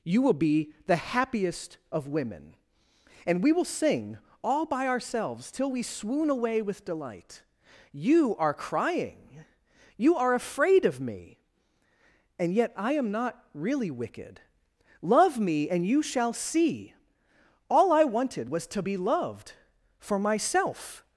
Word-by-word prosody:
You 195 +9 +2
will 260 -4 +5
be 155 -3 +1
the 175 - +5
happiest 210 - -2
of 155 -3 -4
women. 115 - -6 0.7
And 175 +1 +1
we 300 - +6
will 345 +1 +2
sing, 285 - -1 0.3
all 275 +8 +1
by 270 -4 -2
ourselves, 235 - -4
till 270 +1 -2
we 255 -3 -3
swoon 280 +10 -2
away 235 -5 0
with 205 -1 -7
delight. 150 - -10 0.5
You 250 - +3
are 155 -2 +1
crying! 325 - -4 0.5
You 305 +11 +5
are 250 -4 +2
afraid 300 +9 +4
of 125 - +1
me! 105 -10 -10 1.0
And 175 0 0
yet 230 0 +2
I 225 +9 -1
am 275 -8 -1
not 230 +2 -4
really 210 - -3
wicked. 120 -4 -11 0.6
Love 320 +1 +6
me 155 -7 0
and 175 -1 0
you 270 +10 +3
shall 250 -6 -1
see! 320 +7 -1 0.7
All 340 0 +6
I 310 0 +8
wanted 245 - -2
was 165 +4 -4
to 200 - -4
be 195 +1 -3
loved 240 - -2 0.5
for 205 -1 -2
myself. 215 - -1
220 Hz, 140 wpm, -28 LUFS, 165-275 Hz, 1.0 s, I